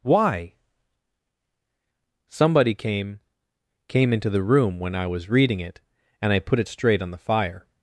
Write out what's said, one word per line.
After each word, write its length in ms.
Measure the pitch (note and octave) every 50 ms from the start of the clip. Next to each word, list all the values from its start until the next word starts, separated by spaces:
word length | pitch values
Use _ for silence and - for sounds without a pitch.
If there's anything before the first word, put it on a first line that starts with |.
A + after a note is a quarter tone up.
| _
'Why?'' 520 | B2 D#3+ G#3 A3 F#3+ A2 F2 E2+ F2 _ _ _ _ _ _ _ _ _ _ _ _ _ _ _ _ _ _ _ _ _ _ _ _ _ _ _ _ _ _ _ _ _ _ _
Somebody 460 | _ - - D3+ D#3+ E3 D3+ B2+ A#2 G#2+
came 460 | - - A2 G#2 G2+ G2+ G2+ G2+ G#2 _ _ _ _ _ _ _ _ _ _ _ _ _
came 260 | _ - C3 C3 B2 A#2
into 180 | G#2+ G#2 A2
the 100 | G2 G2
room 380 | F#2+ G2+ C3 C#3+ B2+ G2+ F2+ F2
when 160 | F2+ F2+ F#2
I 100 | F#2 F#2
was 240 | F2+ F2+ F2 F2 F#2+
reading 300 | A2+ C3 C3+ B2 G#2+ F#2
it, 220 | F2 F2 - - _ _ _ _ _ _ _ _
and 120 | G#2+ G#2 G2+
I 60 | F#2+
put 200 | - - C3+ A#2+
it 100 | G#2+
straight 360 | - - - - A#2 G#2+ F#2 F#2
on 80 | F2
the 60 | F2
fire.' 480 | E2+ _ - A2 A2 G2+ F2 F2 F2+ _ _ _ _